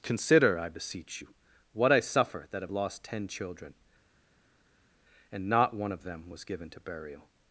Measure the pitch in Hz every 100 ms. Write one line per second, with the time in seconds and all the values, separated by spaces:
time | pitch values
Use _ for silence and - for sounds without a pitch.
0 | - 117 - 160 123 85 85 78 - 92
1 | - - - _ _ _ _ 110 127 135
2 | - 139 - 85 76 98 92 98 98 -
3 | - 110 98 - 92 85 76 - _ _
4 | _ _ _ _ _ _ _ _ _ _
5 | _ _ _ 101 95 117 120 107 104 90
6 | 92 80 85 82 - 92 80 - - 82
7 | 78 71 - _ _